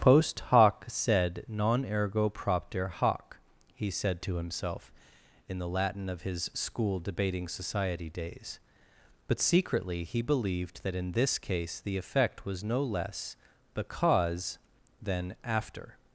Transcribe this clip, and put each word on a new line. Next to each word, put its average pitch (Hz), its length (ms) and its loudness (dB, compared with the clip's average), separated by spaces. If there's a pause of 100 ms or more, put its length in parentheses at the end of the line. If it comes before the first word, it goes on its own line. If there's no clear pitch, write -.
"Post 143 380 6 (100)
hoc 110 380 6
sed 92 580 0
non 110 380 0
ergo 104 460 0
propter 92 580 -2
hoc," - 500 -2 (360)
he 104 160 -4
said 90 320 -2
to 92 140 -2
himself, 85 580 -6 (520)
in 95 120 -6
the 87 100 -2
Latin 95 400 -2
of 90 140 -6
his 90 340 -4
school 101 460 -2
debating 90 480 -2
society 90 600 -4
days; - 520 -8 (680)
but - 140 0
secretly 92 600 2
he 117 180 -2
believed 104 640 0
that 92 120 -2
in 90 180 -2
this 123 240 2
case 87 420 -4
the 98 160 -4
effect - 480 0
was 95 180 -4
no 117 220 0
less 98 540 -4 (360)
"because" 92 840 0 (440)
than 92 320 -2 (120)
"after." 110 520 -4 (160)